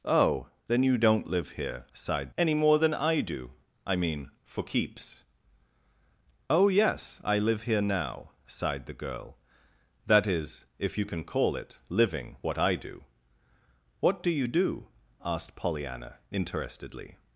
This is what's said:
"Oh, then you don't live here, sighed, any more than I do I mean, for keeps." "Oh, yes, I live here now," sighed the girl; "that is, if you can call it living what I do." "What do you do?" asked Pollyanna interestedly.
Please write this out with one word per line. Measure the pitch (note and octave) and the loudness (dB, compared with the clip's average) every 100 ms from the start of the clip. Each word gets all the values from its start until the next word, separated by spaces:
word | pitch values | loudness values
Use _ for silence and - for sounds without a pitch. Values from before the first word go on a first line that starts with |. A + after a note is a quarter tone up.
"Oh, | - D#3+ F#2 C#2 C2 _ - | 2 4 4 2 -6 _ -2
then | A#2+ | 2
you | C3 B2 | 2 4
don't | A2 A2 - | 4 4 2
live | F2 D#2+ | -4 -2
here, | - C#2 B1 - | -6 -6 -6 -14
sighed, | - - D2+ C#2 - | -10 -4 -4 -4 -2
any | E3 | 0
more | D3+ D3+ D3+ | 4 4 4
than | D#3 | 4
I | D#3 D3+ D#3+ | 2 0 0
do | F2+ C#2 B1 - _ _ - | -2 -6 -8 -16 _ _ -2
I | F#2 | 0
mean, | E2+ D2+ C#2 _ _ | 0 -2 -8 _ _
for | - | -8
keeps." | - B2+ F2+ - - - _ _ _ _ _ _ _ _ _ _ _ _ _ | -2 -2 -2 -8 -14 -14 _ _ _ _ _ _ _ _ _ _ _ _ _
"Oh, | E3 G3+ | 4 6
yes, | F#3+ G#3+ - - - | 6 2 0 -10 -8
I | - G#2 | 0 2
live | G#2+ A2 | 2 0
here | A#2+ G#2+ | 0 0
now," | G2+ G2 C#2 G#1 - _ - | 2 0 -2 -6 -14 _ -14
sighed | - E2 C#2+ C2 | -4 -2 -4 -8
the | |
girl; | C2+ C#2+ A#1+ G#1+ - _ _ _ _ _ _ - | -8 -6 -8 -10 -18 _ _ _ _ _ _ 4
"that | G#2+ G2+ | 4 4
is, | E2+ D2 - - _ | -2 -2 -10 -18 _
if | F#2+ - | -4 -2
you | G2+ | -4
can | E2+ | -4
call | - C3 A2+ C2+ | -4 0 2 0
it | - - _ | -8 -16 _
living | F#2+ A2 D#2 A#1 - | 2 2 2 -8 -6
what | E2 D#2 | -4 0
I | F2+ F#2 | 0 0
do." | - G1+ - _ _ _ _ _ _ _ _ _ | -6 -14 -20 _ _ _ _ _ _ _ _ _
"What | D#3+ F#3+ | 0 2
do | F3 | 0
you | D#3 B2 | 0 0
do?" | D3+ F#3 C2+ - _ _ _ | 2 0 -2 -10 _ _ _
asked | F2 E2 - - | -4 -4 -4 -4
Pollyanna | F2+ D2+ C#2 B1 A#1 - _ | -2 -2 -4 -8 -12 -16 _
interestedly. | G2+ F2 D#2+ C2+ - C2+ A#1+ G1+ - _ | -4 -2 -4 -6 -8 -12 -12 -14 -18 _